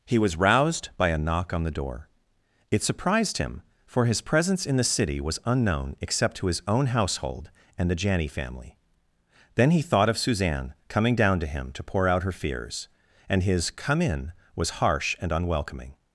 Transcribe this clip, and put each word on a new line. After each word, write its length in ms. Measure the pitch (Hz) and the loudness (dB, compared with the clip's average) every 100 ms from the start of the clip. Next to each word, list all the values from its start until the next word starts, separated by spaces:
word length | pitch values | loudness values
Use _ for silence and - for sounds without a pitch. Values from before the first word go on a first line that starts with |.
He 120 | - 117 | 2 2
was 180 | 107 | 2
roused 540 | 80 95 120 156 165 - - | 4 6 6 4 -2 -10 0
by 120 | 90 | 0
a 80 | 80 | 2
knock 360 | 78 82 85 | 0 -2 -2
on 100 | 85 | -4
the 80 | 82 | -4
door. 380 | 73 67 60 - _ _ _ _ _ _ | -4 -8 -10 -16 _ _ _ _ _ _
It 140 | 107 | -2
surprised 540 | - - 180 220 214 - | 0 -2 0 0 0 -2
him 240 | 62 65 _ _ | -6 -8 _ _
for 200 | _ 127 | _ 0
his 160 | 117 104 | 2 0
presence 440 | - 156 175 185 | 2 2 2 -2
in 120 | - 131 | 0 0
the 80 | |
city 340 | 120 - 92 71 | 0 0 0 0
was 200 | 73 - | -4 -4
unknown 520 | 117 127 107 76 67 - | 0 2 2 0 -4 -8
except 380 | 87 - 113 - | -6 -2 -2 0
to 100 | 92 | -2
his 140 | 82 | -2
own 220 | - 113 139 | 0 0 2
household 640 | 120 92 - 67 64 - _ _ - | 0 0 -2 -6 -8 -14 _ _ -2
and 140 | 87 | -2
the 40 | |
Janney 320 | 87 101 92 76 | 0 0 0 -2
family. 500 | - 64 64 - _ _ _ _ _ _ _ _ | -6 -10 -12 -16 _ _ _ _ _ _ _ _
Then 160 | - 131 | 4 4
he 100 | 170 | 4
thought 260 | - 101 107 | 4 4 4
of 100 | 110 | 2
Suzanne 580 | - 101 92 69 65 - _ | 0 0 0 -2 -6 -14 _
coming 260 | 104 113 | 0 2
down 280 | 120 101 92 | 4 4 2
to 60 | 78 | -2
him 240 | 73 65 | -6 -8
to 100 | - | -12
pour 240 | - 101 92 | -4 0 2
out 160 | 90 | 2
her 80 | 92 | -2
fears, 560 | - 73 62 58 - - _ _ _ - | -4 -6 -6 -8 -12 -14 _ _ _ -2
and 160 | 95 | 0
his 260 | 92 90 - | 2 2 0
"Come 320 | - - 156 | -6 -2 0
in" 300 | 170 73 71 - _ | 0 -2 -6 -14 _
was 240 | - 85 - | -6 -6 0
harsh 360 | 113 73 - - | 0 0 -2 -4
and 140 | 87 | -2
unwelcoming. 600 | 80 87 78 - 67 64 - _ | -2 0 -2 -4 -12 -14 -20 _